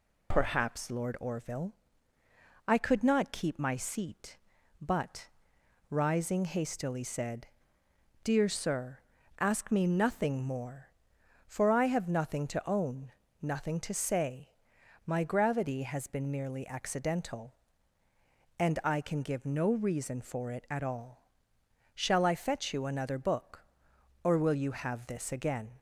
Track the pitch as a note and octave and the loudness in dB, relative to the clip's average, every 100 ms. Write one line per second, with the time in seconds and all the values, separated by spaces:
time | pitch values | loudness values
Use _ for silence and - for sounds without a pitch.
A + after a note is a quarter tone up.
0 | _ _ _ C#3+ C3+ C#3 A#2 - - A#2+ | _ _ _ 4 6 2 0 -2 -6 -4
1 | A#2+ A#2+ B2 A#2+ A#2+ B2 F#3 - _ _ | -4 -4 -4 -6 -6 -6 -6 -8 _ _
2 | _ _ _ _ - - - A#3 - B3 | _ _ _ _ -20 -10 2 2 4 4
3 | B3 C#4 - - E3+ - C#3 B2+ - - | 6 4 2 -2 -4 0 -2 -2 -4 -6
4 | E3+ - - - _ _ _ _ D3 F3+ | -6 -10 -20 -20 _ _ _ _ -2 -2
5 | C3 - - _ _ _ _ _ _ D3 | -2 -10 -18 _ _ _ _ _ _ 0
6 | D3 E3 E3 F#3 F3+ F3+ D#3 - C#3 B2+ | 2 2 0 0 0 -2 -2 -4 -4 -4
7 | B2 - A#2+ A#2 - _ _ _ _ _ | -6 -4 -4 -6 -12 _ _ _ _ _
8 | _ _ - A3 G#3 - E3 C3+ B2+ C3+ | _ _ 2 4 4 2 -2 -2 -4 -14
9 | _ _ _ - G3 - - G#3 F3+ F3+ | _ _ _ -2 0 0 2 2 4 4
10 | A3+ - D3 C3+ C3 B2+ B2 C3+ - _ | 2 0 -2 0 -2 -4 -6 -12 -20 _
11 | _ _ _ _ _ - G#3 A3+ B3+ B3 | _ _ _ _ _ 2 4 6 4 2
12 | F3 E3+ D#3 C#3+ C#3+ - - G3+ D#3 C3 | 2 0 0 -2 -2 -4 0 0 0 -4
13 | C3+ _ _ _ D3 C#3+ D#3 E3 - G3+ | -12 _ _ _ -4 -4 -2 -4 -4 -4
14 | - F#3+ C#3+ B2+ C#3+ _ _ _ - - | 0 2 0 -4 -18 _ _ _ -20 -14
15 | - E3 D#3+ G3 G#3+ A#3 D#3+ C3 C3 C#3+ | -4 -2 2 4 4 2 0 -4 -4 -6
16 | - C#3+ C#3 C#3 C3+ C3 C3+ C3 - C#3 | -6 -4 -2 -2 -4 -6 -8 -10 -8 -4
17 | D#3 D#3+ - A#2 A#2 _ _ _ _ _ | -2 -2 -4 -10 -12 _ _ _ _ _
18 | _ _ _ _ _ - F3 D3+ D#3 D3+ | _ _ _ _ _ 0 2 2 0 0
19 | - D3+ C#3 C3+ C#3 D3 F3+ A#3 G#3 D#3 | -2 -4 -2 -4 -2 2 2 2 2 0
20 | C3 B2+ - B2+ B2 B2 - C#3+ C3+ B2 | -2 -6 -6 -6 -4 -8 -6 -4 -2 -4
21 | A#2+ - _ _ _ _ _ _ _ - | -10 -20 _ _ _ _ _ _ _ -6
22 | - F#3 F3+ E3+ - C#4+ - C#3+ C3+ C#3 | 2 4 4 2 0 -2 -2 -2 -2 -2
23 | C3+ C3+ D#3+ C#3+ - - _ _ _ _ | -2 0 0 0 -2 -20 _ _ _ _
24 | _ _ F3 E3 D#3 C#3+ C#3 C3 C3 B2 | _ _ 2 4 4 4 0 -2 -4 -6
25 | A#2+ A#2+ - C3 B2 A#2 A2 - | -8 -8 -6 -2 -2 -2 -6 -14